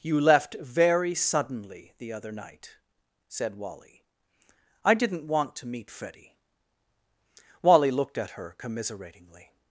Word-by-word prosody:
"You 155 Hz, -2 st, 0 dB
left 150 Hz, -1 st, +5 dB
very 170 Hz, +5 st, +2 dB
suddenly 135 Hz, -, -3 dB
the 115 Hz, -2 st, -11 dB
other 110 Hz, 0 st, -11 dB
night," 105 Hz, -1 st, -16 dB, 0.5 s
said 110 Hz, -3 st, -6 dB
Wally. 100 Hz, -1 st, -14 dB, 0.8 s
"I 210 Hz, +3 st, +6 dB
didn't 185 Hz, -10 st, -3 dB
want 150 Hz, -2 st, -1 dB
to -, -, -11 dB
meet 120 Hz, -3 st, -10 dB
Freddie." -, -, -15 dB, 1.2 s
Wally 160 Hz, -6 st, +7 dB
looked 140 Hz, +1 st, -4 dB
at -, -, -5 dB
her 85 Hz, 0 st, -13 dB
commiseratingly. 100 Hz, -7 st, -10 dB
135 Hz, 125 wpm, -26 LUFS, 110-160 Hz, 1.2 s, Wally